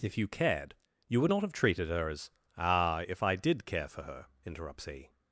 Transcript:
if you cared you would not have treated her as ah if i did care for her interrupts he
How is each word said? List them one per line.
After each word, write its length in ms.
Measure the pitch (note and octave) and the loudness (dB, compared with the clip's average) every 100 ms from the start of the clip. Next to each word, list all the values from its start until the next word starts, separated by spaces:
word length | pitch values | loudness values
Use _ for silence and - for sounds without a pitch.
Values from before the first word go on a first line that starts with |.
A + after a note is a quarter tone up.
if 140 | G#2+ - | -2 -2
you 100 | G2+ | -4
cared 480 | - E3 D#2 D2 - _ _ _ | 0 0 0 -4 -16 _ _ _
you 120 | A#2+ | 2
would 120 | E3 | 4
not 120 | G3+ | 2
have 120 | G3+ | 0
treated 340 | - A#2 F2+ E2 | 2 4 4 0
her 220 | E2+ D#2+ | 0 0
as 200 | D2+ - _ _ - | -4 -10 _ _ -2
ah 460 | F2 F2+ F2 D#2+ F2 | 4 4 4 2 -4
if 160 | F2+ | 0
i 120 | G2+ F#2+ | 0 2
did 300 | D#3+ D3 - | 0 0 -2
care 220 | F2 C#2 | -4 -4
for 160 | - | -10
her 240 | - B1+ - _ - | -10 -12 -14 _ -12
interrupts 400 | D#2 D#2 C#2 - | -10 -10 -10 -12
he 240 | C#2 - _ _ | -12 -16 _ _